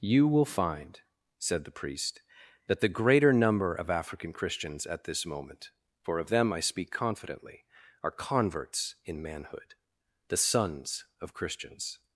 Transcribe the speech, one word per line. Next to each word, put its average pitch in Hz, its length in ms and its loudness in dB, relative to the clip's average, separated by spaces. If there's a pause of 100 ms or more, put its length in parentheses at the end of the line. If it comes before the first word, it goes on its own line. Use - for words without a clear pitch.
"You 131 240 6
will 151 180 6
find," 80 540 -2 (380)
said 82 260 -2
the - 80 -14
priest, - 500 -8 (460)
"that - 140 2
the 110 80 2
greater 135 420 6
number 107 420 4
of 85 160 -6
African 85 440 -4
Christians 76 540 -6
at 85 160 -8
this - 220 -4
moment, 71 440 -10 (320)
for 85 160 -2
of 80 120 -4
them 117 220 4
I 82 80 -2
speak - 320 -4
confidently, - 760 -6 (380)
are 80 60 0
converts - 840 -2 (100)
in 78 160 -8
manhood, 78 540 -12 (520)
the - 100 0
sons 85 680 0 (160)
of - 140 -12
Christians. - 640 -8 (160)